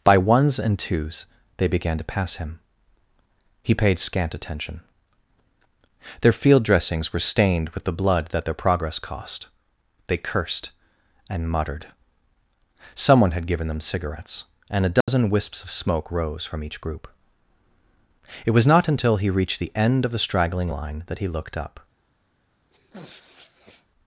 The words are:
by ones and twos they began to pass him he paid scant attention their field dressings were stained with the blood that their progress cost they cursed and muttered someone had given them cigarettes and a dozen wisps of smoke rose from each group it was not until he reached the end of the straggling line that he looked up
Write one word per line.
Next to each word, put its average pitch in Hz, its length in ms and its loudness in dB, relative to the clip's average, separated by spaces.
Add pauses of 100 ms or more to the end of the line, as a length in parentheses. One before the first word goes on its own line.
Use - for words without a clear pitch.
by 98 140 8
ones 123 400 4
and 104 220 0
twos 78 480 -4 (300)
they 92 100 2
began 85 300 0
to 76 60 -6
pass - 320 -4
him 82 240 -10 (1000)
he 113 140 2
paid 98 240 2
scant 87 340 -2
attention 80 480 -10 (1400)
their 120 100 6
field 139 320 6
dressings 85 500 2
were 87 60 -2
stained 87 500 2
with - 140 -10
the 90 100 -2
blood 87 380 0
that 82 140 -2
their 80 100 -2
progress 82 420 0
cost - 500 -10 (600)
they 87 100 0
cursed - 540 -4 (580)
and 85 200 -4
muttered 78 380 -4 (1080)
someone 117 360 6
had 85 140 -4
given 82 220 -2
them 78 120 -4
cigarettes 78 680 -4 (260)
and 98 140 2
a 87 100 -2
dozen 123 340 0
wisps - 340 -2
of - 60 -14
smoke - 420 -2
rose 80 340 -4
from 78 180 -8
each - 180 -12
group 78 260 -10 (1400)
it 117 60 2
was 117 160 6
not 165 200 6
until 120 300 2
he 98 120 0
reached 95 300 0
the 87 160 -4
end 120 280 2
of 120 80 -2
the 117 80 -4
straggling 90 500 0
line 76 400 -6
that - 120 -8
he 98 80 -4
looked 80 300 -6
up - 240 -10 (2250)